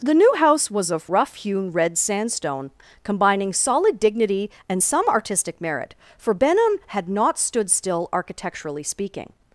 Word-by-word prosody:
The 300 +4 +2
new 435 +9 +7
house 300 -5 +4
was 200 -4 -1
of 165 -1 -5
rough 195 +9 +1
hewn 195 -3 -5
red 170 -1 0
sandstone, 200 -11 -2 0.3
combining 200 -1 +1
solid 325 - +2
dignity 210 -2 0 0.2
and 185 -1 -2
some 335 - +3
artistic 195 - 0
merit, 160 -3 -6 0.2
for 220 -3 -1
Benham 390 - +3
had 200 -3 -6
not 225 +11 +1
stood 220 -6 0
still 175 -2 +1
architecturally 175 -5 -7
speaking. 200 +5 -7
200 Hz, 150 wpm, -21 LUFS, 180-240 Hz, 0.3 s, new